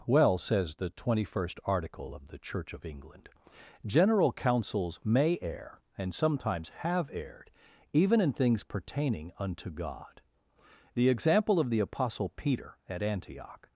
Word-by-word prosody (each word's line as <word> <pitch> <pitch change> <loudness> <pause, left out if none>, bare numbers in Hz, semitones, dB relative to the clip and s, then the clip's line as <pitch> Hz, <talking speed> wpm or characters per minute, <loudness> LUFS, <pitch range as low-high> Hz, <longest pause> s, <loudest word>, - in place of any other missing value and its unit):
Well 125 -8 +6
says 90 -8 0
the 90 0 -4
Twenty 110 +4 0
first 90 -2 -5
Article 95 -4 -3
of 70 - -17
the - - -14
Church - - -7
of - - -13
England," 75 -5 -14 0.6
General 185 - +5
councils 105 -8 -1
may 140 +10 +4
err, - - -8 0.2
and 95 -2 -5
sometimes 140 - 0
have 175 -2 -1
erred, - - -10 0.4
even 195 +9 +6
in 165 -10 +3
things 120 -6 +2
pertaining 105 - -4
unto 95 -2 -5
God." 80 - -9 0.7
The 120 +1 +4
example 165 - +4
of 145 -6 +1
the 115 -2 +2
Apostle 105 -2 -2
Peter 130 - -4
at 95 +2 -5
Antioch 105 -3 -6
110 Hz, 145 wpm, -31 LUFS, 90-145 Hz, 0.7 s, Well